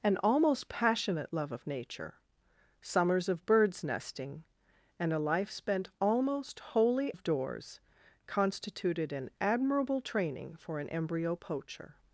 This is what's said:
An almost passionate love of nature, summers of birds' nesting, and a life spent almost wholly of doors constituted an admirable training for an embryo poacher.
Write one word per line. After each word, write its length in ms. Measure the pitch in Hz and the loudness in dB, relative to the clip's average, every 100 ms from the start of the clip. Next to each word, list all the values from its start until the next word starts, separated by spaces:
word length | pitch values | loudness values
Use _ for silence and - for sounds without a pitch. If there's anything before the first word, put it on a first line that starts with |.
An 140 | 214 190 | 2 2
almost 500 | 208 269 311 269 - | 4 6 4 2 -4
passionate 640 | - 233 - - 165 - | 0 0 2 -2 -2 -2
love 200 | 165 151 | -2 -2
of 160 | 120 - | -4 -4
nature, 480 | 139 120 - 80 - _ _ _ _ _ _ | -6 -6 -10 -12 -12 _ _ _ _ _ _
summers 480 | - 185 175 180 180 | 0 2 4 2 0
of 160 | 170 | -2
birds' 380 | - 220 214 - | 4 4 4 0
nesting, 600 | 151 107 - - 135 160 - _ _ _ _ _ | -4 -4 -4 -10 -10 -10 -16 _ _ _ _ _
and 160 | 170 | 0
a 60 | 160 | 0
life 320 | 151 170 208 | 2 0 -2
spent 380 | - - 190 190 _ | -6 -2 -2 -4 _
almost 600 | 202 233 269 285 269 - | 2 2 2 -2 -6 -14
wholly 540 | - 226 233 254 277 | -2 4 4 4 -2
of 120 | - | -4
doors 580 | - 143 131 117 - - _ _ - _ - | 0 0 -2 -8 -12 -20 _ _ -20 _ -4
constituted 880 | - 196 - - - 180 170 156 | 0 0 0 -10 -4 -2 -2 -4
an 180 | 143 135 _ | -4 -8 _
admirable 600 | 196 240 269 277 269 269 | 0 2 2 0 0 -2
training 560 | - 214 170 131 131 160 | 0 -2 -2 -4 -10 -12
for 220 | - 151 | -8 -6
an 100 | 147 | -4
embryo 440 | 165 160 165 165 | -4 -2 -2 -2
poacher. 640 | 170 - 147 - - - _ _ | -4 -4 -6 -6 -16 -16 _ _